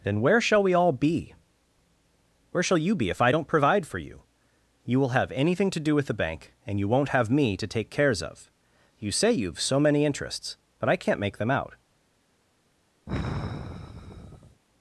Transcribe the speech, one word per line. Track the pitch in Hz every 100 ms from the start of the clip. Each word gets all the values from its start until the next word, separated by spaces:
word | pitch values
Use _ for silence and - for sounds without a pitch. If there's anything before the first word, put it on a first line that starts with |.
"Then | 101 104
where | 127 233
shall | - 214
we | 196
all | 175 175
be?" | 131 147 156 73 - _ _ _ _ _ _ _ _ _ _ _
"Where | 165
shall | 180 180
you | 160
be | 202 95
if | 85
I | 120
don't | 156 151
provide | 160 143 202 160
for | 92
you? | 71 - _ _ _ _ _ _
You | - 123
will | 135
have | 123 90
anything | 95 156 180 196
to | 175
do | 151
with | 147 139
the |
bank, | 110 82 80 - _
and | - 101
you | 101
won't | 127 143
have | 135 107
me | 143 127
to | 92 98
take | 113 104
cares | - 143 98
of. | 76 - - _ _ _ _ _
You | 104
say | - 214
you've | 208 90 78
so | - 135
many | 151 147
interests; | 147 139 65 - - - _ _
but | 113
I | 180
can't | - 175
make | 101 -
them | 107
out." | 135 - - _ _ _ _ _ _ _ _ _ _ _ _ - - - - - - - - - - - - - - - _ _ _